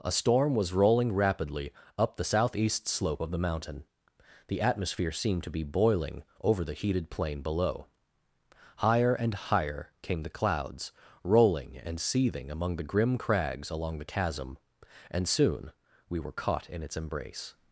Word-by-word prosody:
A 90 - -2
storm 130 +8 +4
was 95 -5 0
rolling 115 +4 +5
rapidly 80 -8 0 0.2
up - - +1
the - - -2
southeast 110 0 +1
slope - - 0
of 80 +1 -4
the 90 - -2
mountain. 80 -2 -4 0.6
The - - -3
atmosphere - - 0
seemed 90 -3 -1
to - - -8
be 80 -1 -4
boiling 90 +4 +1 0.2
over 110 -6 +2
the 75 -1 -6
heated 90 -4 -2
plain 75 -3 -4
below. 80 +5 -2 0.9
Higher 120 +3 +5
and 115 -3 -1
higher 75 -8 -1
came 80 -4 -3
the 85 - -7
clouds, - - -2 0.3
rolling 90 - +5
and 85 +4 -8
seething 120 - 0
among 85 +2 -3
the 85 - -5
grim 110 - +2
crags 75 - -1
along 80 -1 -5
the 75 - -10
chasm; 65 -2 -4 0.5
and 90 0 -2
soon - - +3 0.4
we 85 -1 -3
were - - -8
caught - - -3
in 85 -3 -8
its 75 - -8
embrace. 80 -2 -7
90 Hz, 160 wpm, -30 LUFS, 80-110 Hz, 0.9 s, rolling